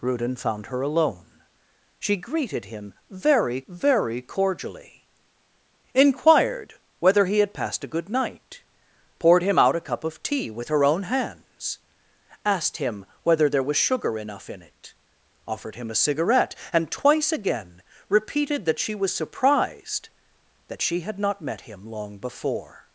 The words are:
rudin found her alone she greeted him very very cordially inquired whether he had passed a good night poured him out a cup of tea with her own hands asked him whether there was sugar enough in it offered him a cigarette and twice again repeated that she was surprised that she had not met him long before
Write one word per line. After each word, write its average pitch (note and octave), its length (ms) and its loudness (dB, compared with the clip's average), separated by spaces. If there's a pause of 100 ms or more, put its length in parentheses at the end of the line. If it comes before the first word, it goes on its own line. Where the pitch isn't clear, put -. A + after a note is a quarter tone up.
rudin B2 340 -2
found G#2+ 320 -4
her B2+ 140 -4
alone C#3+ 440 0 (720)
she G#3 160 0
greeted G#3 500 -4
him G#2 280 -10 (160)
very F#3 580 0
very F3 560 0
cordially B2 840 -6 (880)
inquired B3+ 840 4 (240)
whether F#3+ 260 6
he G#3 140 0
had G3+ 140 2
passed A#2 300 -4
a B2+ 100 -10
good E3 140 -4
night G#3 560 -6 (540)
poured E3+ 240 6
him F#3 160 2
out C#3 180 6
a E3 60 -2
cup C3 220 -6
of - 180 -6
tea G#3 300 -4
with A#2 160 -8
her D3 180 4
own F3 180 2
hands F3 760 -6 (680)
asked G3 320 -2
him A2 280 -4 (180)
whether D#3 260 6
there C3+ 140 2
was C#3+ 140 0
sugar C3 400 0
enough G#2 320 -10
in F#2+ 120 -10
it - 320 -20 (540)
offered A2 260 -6
him A2+ 160 -8
a A2 60 -8
cigarette E3 600 0 (160)
and E3 200 0
twice D4 420 2
again A#2+ 500 -4 (280)
repeated G#3+ 560 0
that D#3 120 2
she - 160 -6
was G3 200 -2
surprised D#3+ 960 0 (580)
that - 140 -6
she F3 180 -2
had F#3 180 -8
not G3+ 220 -2
met B2+ 220 -6
him G2+ 240 -14
long G#2+ 320 -8
before B2 760 -6